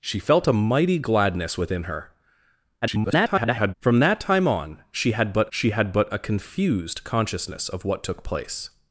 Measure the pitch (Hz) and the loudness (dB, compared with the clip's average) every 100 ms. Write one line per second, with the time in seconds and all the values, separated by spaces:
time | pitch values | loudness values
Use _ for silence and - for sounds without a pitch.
0 | - 98 - 165 165 110 107 131 175 175 | -6 -4 4 4 6 2 2 2 2 0
1 | 127 110 101 90 82 - 87 90 85 78 | 2 2 2 0 -4 -4 -2 -4 -4 -8
2 | - _ _ _ _ _ _ _ 113 110 | -10 _ _ _ _ _ _ _ -4 -2
3 | 107 165 214 196 117 117 104 95 123 120 | 2 2 2 0 0 0 -2 0 2 4
4 | 156 220 - 190 175 95 76 78 _ - | 4 2 0 2 2 0 -4 -14 _ -4
5 | 123 113 107 107 107 - 117 104 104 101 | -2 0 0 0 -2 0 0 0 0 0
6 | - 101 - 104 - - 190 104 82 - | 0 -2 -2 -4 -4 -2 0 0 -2 -10
7 | - 113 110 92 - - - 92 98 95 | -4 -2 -2 -4 -8 -10 -8 -6 -4 -4
8 | - 90 - 78 - - - _ _ | -6 -8 -6 -6 -6 -12 -14 _ _